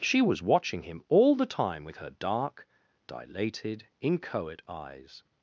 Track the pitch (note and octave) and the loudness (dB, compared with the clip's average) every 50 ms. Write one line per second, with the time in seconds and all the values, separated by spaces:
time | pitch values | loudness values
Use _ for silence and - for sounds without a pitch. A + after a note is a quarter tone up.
0 | - - - C4 B3+ F#3+ G2+ D#2 F2 F#2+ C#3+ F3 - - - F2 - E2 E2 E2 | 0 2 4 4 6 4 2 2 4 4 4 4 2 -2 -6 -6 -8 -10 -12 -14
1 | - _ D3 F#3+ A#3+ C#4+ D4 B3+ C4 - - - B2 F#2+ E2 D2+ D2+ D#2+ D#2+ - | -2 _ 6 6 8 8 6 4 0 -2 0 -2 -2 -2 -2 -6 -10 -14 -12 -12
2 | D#2 C#2+ C#2 _ E2 F#2 G#2+ A#2 C3+ - _ - - _ _ _ _ _ _ _ | -12 -12 -10 _ -2 -2 0 0 -2 -4 _ -12 -20 _ _ _ _ _ _ _
3 | _ - C2 A#1+ B1 B1+ - F#2+ G#2 A2+ A2 - - G#2+ A2 A2 - _ _ _ | _ -14 -14 -14 -14 -10 -4 -2 -2 -2 -2 -6 -8 -8 -8 -8 -12 _ _ _
4 | - C#3+ F3+ E3+ - - - A2 E2+ D#2 E2 - _ - F2 D#2+ D2 C#2 C#2 C2+ | 0 0 0 0 -2 -4 -4 -4 -4 -4 -10 -12 _ -12 -12 -10 -10 -12 -14 -16
5 | C2 C2 - - _ _ _ _ | -18 -20 -20 -20 _ _ _ _